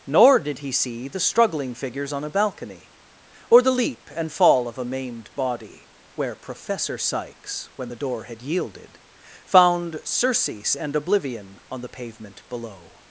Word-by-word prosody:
Nor 230 - +8
did 145 -3 -6
he 140 -2 -7
see 125 0 -1
the 190 +7 -7
struggling 165 - +2
figures 135 +3 -6
on 140 0 -4
a 150 - -5
balcony, 205 +5 -3 0.6
or 240 +1 +10
the 260 +1 +3
leap 250 +1 -2
and 160 -1 -4
fall 140 -8 +5
of 115 - -10
a 125 - -5
maimed 125 -3 -7
body, 130 -3 -5 0.3
where - - -3
Professor - - -5
Sykes, - - -4
when 125 -2 -8
the 120 - -10
door 130 +1 -5
had 115 -2 -13
yielded, 155 +8 -6 0.5
found 175 -3 +5
surcease 225 - +1
and 145 +1 -6
oblivion 135 - -2
on 130 -1 -7
the 125 - -9
pavement 110 -5 -13
below. 115 -8 -11
140 Hz, 160 wpm, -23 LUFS, 120-175 Hz, 0.6 s, or